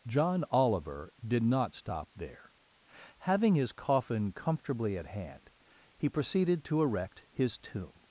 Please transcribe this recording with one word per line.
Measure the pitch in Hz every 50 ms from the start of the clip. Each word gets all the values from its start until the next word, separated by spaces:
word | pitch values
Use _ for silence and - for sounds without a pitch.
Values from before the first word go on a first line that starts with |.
| _
John | 117 113 143 156 180 185 180 151 -
Oliver | - 127 131 120 107 87 76 73 71 71 78 - _ - 113
did | 110 120 120 113
not | 117 127 131 123 95 -
stop | - - - 98 80 78 _ _
there. | - 87 - - - - - _ _ _ _ _ _ _ _ - - - - - _
Having | - 185 190 202 226 220 185
his | 147 131 120
coffin | - - - - 139 135 - - 120 107 104 101
comfortably | 92 - - 165 160 156 - - 135 113 117 104 98
at | 87 78
hand, | - 98 104 92 78 67 - - - _ _ _ _ - - - _ _
he | - - 139
proceeded | - 156 135 - - 190 185 165 180 160 -
to | - 156 156
erect | 156 135 107 95 90 - - - - _
his | - - 131 120 -
tomb. | - - - - 104 90 - - - - _